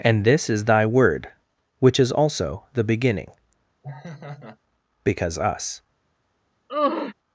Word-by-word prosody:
And 115 -3 +3
this 135 - +3
is 105 -2 -1
thy 110 -1 +4
Word, 125 +3 +3 0.5
which 130 +1 +4
is 130 -1 +4
also 150 +1 -1
"the 115 -3 0
Beginning," 115 -1 -1 1.7
because - - -2
us. - - -4
120 Hz, 100 wpm, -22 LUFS, 110-130 Hz, 1.7 s, thy